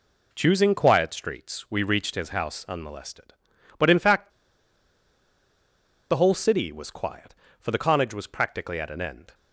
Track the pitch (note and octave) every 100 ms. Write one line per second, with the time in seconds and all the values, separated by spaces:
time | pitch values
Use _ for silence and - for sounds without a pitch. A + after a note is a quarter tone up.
0 | _ _ _ - D3+ F#3+ G3+ G3 C#3+ G2
1 | D#2+ - - B1+ - - - G#2 G2+ G#2
2 | - G2+ D#2+ F#2 D#2 - - F2 D2+ C#2+
3 | - - _ _ _ _ _ _ D#3 E3+
4 | G3+ G3 - _ _ _ _ _ _ _
5 | _ _ _ _ _ _ _ _ _ _
6 | _ D3 F#3 G3 - G3 F2 D2+ D2 -
7 | - - - _ _ _ - A2+ D#3+ D3+
8 | A#2+ G#2 - - A#2 - F2 E2+ D2 D#2
9 | F2 B1 - _ _